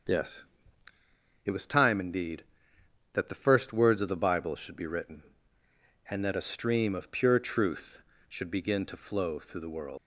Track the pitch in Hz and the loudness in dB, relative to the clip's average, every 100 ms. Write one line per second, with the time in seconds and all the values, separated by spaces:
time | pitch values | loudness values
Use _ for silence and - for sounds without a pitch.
0 | - 87 76 - - _ - _ - _ | 2 0 0 -10 -18 _ -20 _ -20 _
1 | _ _ _ _ - 95 - 147 127 101 | _ _ _ _ -6 -6 0 4 4 4
2 | 90 90 85 82 - _ _ _ _ _ | -2 -4 -4 -8 -12 _ _ _ _ _
3 | _ - - - - 131 - 110 117 104 | _ -4 -4 -2 4 4 4 4 6 6
4 | 98 87 95 87 85 73 - 78 82 85 | 0 0 2 2 -2 -6 -10 -8 -4 -4
5 | - 78 - _ _ _ _ _ _ _ | -6 -16 -20 _ _ _ _ _ _ _
6 | - 101 98 95 - - 117 117 110 92 | -8 -4 -2 -2 -4 -4 0 2 0 -2
7 | - - 127 123 123 - 98 71 - - | -6 2 4 4 2 0 0 0 -12 -20
8 | _ _ _ - 90 98 95 101 92 - | _ _ _ -10 -4 -4 0 -2 -2 -10
9 | - 101 90 80 - 87 82 80 71 67 | -6 -2 -2 -4 -8 -10 -8 -8 -8 -10